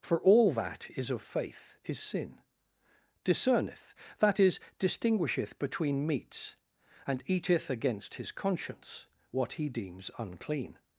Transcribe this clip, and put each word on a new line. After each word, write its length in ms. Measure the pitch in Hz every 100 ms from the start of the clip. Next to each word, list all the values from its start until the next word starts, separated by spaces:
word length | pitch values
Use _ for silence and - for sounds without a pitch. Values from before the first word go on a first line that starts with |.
For 200 | - 165
all 300 | 180 226 214
that 380 | 113 92 - -
is 180 | - 123
of 120 | 123
faith 560 | - 160 127 - - -
is 140 | - 139
sin. 420 | - 185 104 - _ _ _ _ _ _ _ _
Discerneth.. 720 | - 170 254 233 104 - - - - -
.That 240 | 208 196
is, 200 | 190 - - _
distinguisheth 800 | 190 - 226 220 147 - 104 -
between 480 | 139 - 151 139 151
meats, 500 | 143 - - - - _ _ _ - -
and 160 | 131 -
eateth 440 | 185 175 175 -
against 460 | 120 131 101 - -
his 160 | 107
conscience, 760 | - 196 185 - - - - - _ _
what 240 | 127 127
he 140 | - 151
deems 420 | 120 95 92 - -
unclean. 640 | 104 87 - 151 107 - _